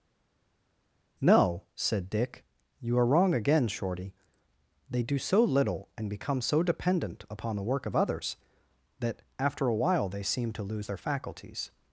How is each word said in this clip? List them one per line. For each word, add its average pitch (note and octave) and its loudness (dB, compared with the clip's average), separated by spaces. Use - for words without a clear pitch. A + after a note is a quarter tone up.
"No," C3 4
said F#2+ -2
Dick, - -2
"you A#2+ 0
are B2 4
wrong E3 4
again, C#3 2
Shorty. F#2 -4
They B2 -2
do C3+ 0
so G3+ 2
little C3 2
and A2 -4
become B2+ -2
so D3 0
dependent F3 0
upon A2 -4
the G2 -2
work B2+ -2
of G2+ -4
others - -2
that A#2 -4
after C3+ 0
a A#2 2
while B2+ 0
they G2+ -6
seem A#2 -4
to G#2 -6
lose G#2 -4
their G2 -6
faculties. - -8